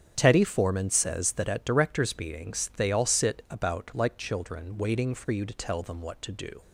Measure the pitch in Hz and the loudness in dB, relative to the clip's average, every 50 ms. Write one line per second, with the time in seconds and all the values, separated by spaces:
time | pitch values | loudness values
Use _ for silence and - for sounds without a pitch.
0 | - - - - - 131 127 175 202 - - - 98 92 95 95 95 98 - - | -20 -8 -2 6 8 8 10 8 6 4 2 2 2 2 2 0 0 0 0 0
1 | - - 82 87 90 - - - 104 101 101 110 - - 123 143 156 - - - | 0 0 -4 -2 -2 -2 -2 -2 -2 -2 -4 -4 -2 2 2 2 2 2 0 -2
2 | 127 - - - - 80 78 82 85 95 95 - - - - - 107 98 101 107 | -2 -2 -2 -6 -8 -8 -8 -10 -10 -8 -6 -6 -6 -6 -2 0 0 2 2 2
3 | 123 - - - - 110 - - - _ - 107 - 90 85 92 - - - 117 | 2 2 2 2 2 0 0 -2 -12 _ -6 -2 -2 -2 -2 -4 -8 -8 -2 0
4 | 117 120 - - - - 110 90 87 - 87 78 85 90 104 110 - 107 113 117 | 0 0 -2 -6 -6 -4 -4 -4 -4 -6 -10 -10 -8 -10 -4 -2 0 0 2 0
5 | 127 127 123 - - - 113 101 104 104 - - - - 92 85 87 - 87 85 | 0 -2 -4 -4 -2 -2 -2 -2 -2 -4 -6 -8 -6 -4 -4 -4 -4 -6 -8 -8
6 | 85 82 - - - - 95 - 87 82 - - - - | -8 -10 -10 -10 -10 -12 -10 -10 -10 -12 -12 -14 -18 -20